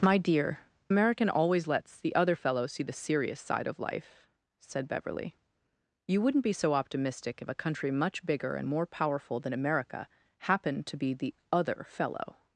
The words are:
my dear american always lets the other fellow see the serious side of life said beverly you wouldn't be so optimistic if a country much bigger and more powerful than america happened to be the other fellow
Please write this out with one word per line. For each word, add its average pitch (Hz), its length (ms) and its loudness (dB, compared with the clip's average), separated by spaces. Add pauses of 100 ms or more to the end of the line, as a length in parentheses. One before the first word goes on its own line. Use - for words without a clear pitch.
my 190 140 8
dear 160 440 2 (280)
american 214 400 4
always 170 360 2
lets - 360 -2
the - 120 -2
other 180 220 4
fellow 127 320 0
see - 160 -6
the 147 80 -4
serious 139 480 -2
side - 260 -2
of - 140 -6
life - 480 -8 (320)
said 139 300 -8
beverly - 480 -6 (680)
you 190 160 2
wouldn't 269 220 2
be 220 80 2
so 165 220 2
optimistic 135 680 -2
if 120 60 -8
a 127 80 -6
country 151 340 -2
much 147 360 -2
bigger 139 300 -2
and 135 120 -4
more 151 220 0
powerful 143 520 -2
than 127 140 -4
america 135 560 -2 (300)
happened 147 480 -2
to - 100 -10
be 131 160 0
the - 220 -4 (180)
other 165 340 0
fellow - 500 -6 (180)